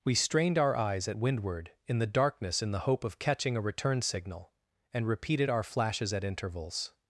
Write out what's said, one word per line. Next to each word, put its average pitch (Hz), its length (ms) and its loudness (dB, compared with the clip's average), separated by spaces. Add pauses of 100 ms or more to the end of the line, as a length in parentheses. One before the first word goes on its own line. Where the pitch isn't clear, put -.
We 127 120 2
strained 165 420 2
our 143 180 4
eyes 101 320 0
at 107 100 -4
windward 104 580 -2 (140)
in 120 120 0
the 113 80 2
darkness 113 560 2
in 107 80 -2
the 98 100 0
hope 131 240 2
of 110 140 -4
catching 135 380 0
a 110 60 0
return 123 400 0
signal 90 500 -6 (420)
and 117 140 0
repeated 135 420 0
our 120 140 2
flashes 110 500 -2
at 98 120 -2
intervals. 87 680 -6 (180)